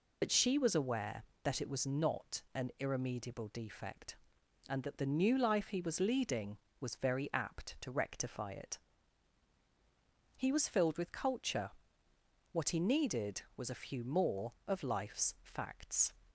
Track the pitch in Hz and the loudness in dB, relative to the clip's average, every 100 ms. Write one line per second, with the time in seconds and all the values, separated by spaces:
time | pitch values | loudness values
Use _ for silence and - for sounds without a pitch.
0 | _ _ - - 247 285 254 165 131 113 | _ _ 2 4 4 4 4 2 2 0
1 | 104 107 - _ 143 - - 131 135 139 | -2 -6 -12 _ -2 -2 -2 -2 -2 2
2 | 160 - - - - 135 127 - 135 131 | 2 0 -6 -10 -6 -4 -4 -2 -2 0
3 | 127 123 120 117 107 120 110 - 98 - | 0 -2 -6 -6 -6 -6 -8 -8 -10 -10
4 | - - - _ _ _ - 135 135 - | -16 -16 -20 _ _ _ -4 -2 -2 -2
5 | 135 147 202 262 233 214 - 190 175 156 | 0 4 4 6 4 2 0 -2 -2 0
6 | 196 262 254 117 101 107 _ _ 123 - | 2 2 0 -2 -2 -10 _ _ -8 0
7 | 131 127 139 131 107 - - - - 131 | 0 2 0 -2 -4 -8 -12 -12 -4 -2
8 | - - 120 - 104 98 - - _ _ | -2 -4 -8 -4 -6 -6 -10 -14 _ _
9 | _ _ _ _ _ _ _ _ _ _ | _ _ _ _ _ _ _ _ _ _
10 | _ _ _ - 262 294 - 202 165 156 | _ _ _ -2 2 2 2 4 4 4
11 | 175 - 269 262 - 120 98 - _ _ | -4 0 0 0 -2 -2 -4 -10 _ _
12 | _ _ _ _ _ 170 151 165 185 294 | _ _ _ _ _ -2 0 2 4 4
13 | 277 123 104 98 - - 123 123 - 131 | 2 0 -2 -4 -12 -8 -6 -6 -6 -6
14 | 120 165 165 98 113 - - 190 131 104 | 0 2 2 2 -4 -8 -4 -2 0 -2
15 | 104 - - - - - 107 - - - | -2 -2 -2 -4 -10 -6 -6 -10 -6 -2
16 | - - - | -2 -2 -20